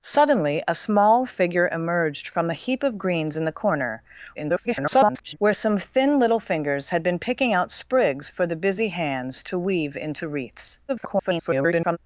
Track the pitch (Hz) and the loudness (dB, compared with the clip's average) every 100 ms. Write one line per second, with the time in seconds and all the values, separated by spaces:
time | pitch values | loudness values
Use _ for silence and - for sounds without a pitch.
0 | - 285 294 247 147 151 - 165 - 208 | 2 4 4 4 2 -2 -2 -2 2 4
1 | 208 233 254 - 175 175 175 165 165 175 | 6 4 2 -2 0 2 0 0 -2 0
2 | 160 143 - 180 170 165 - 254 277 208 | 0 -2 -6 -2 -2 -4 -4 -2 -2 -2
3 | 185 170 156 156 160 - 208 151 123 110 | -2 -2 -2 -2 -4 -2 -2 0 -2 -6
4 | _ - - - 151 170 - 233 - 262 | _ -20 -16 -8 -2 -2 -2 -2 2 4
5 | 214 - - - 208 202 220 208 - 262 | 4 2 -10 0 2 2 2 0 0 2
6 | 277 285 233 226 - 165 147 139 - 175 | 4 4 4 2 0 -2 0 -2 -2 0
7 | 170 175 - 247 254 185 - - - 254 | 0 -2 -4 -2 0 0 0 -4 0 2
8 | 190 135 165 - 175 160 190 190 220 170 | 2 0 -4 -2 -2 0 0 0 -2 -2
9 | 151 131 127 131 - 185 180 185 147 - | -4 -2 -4 -4 -4 -4 -2 -2 -2 -4
10 | 156 143 160 147 120 - - - - 254 | -6 -6 -4 -6 -8 -4 -4 -4 -6 -8
11 | - 196 - 170 - 135 156 170 175 170 | -2 -2 0 -4 -2 0 2 0 0 -4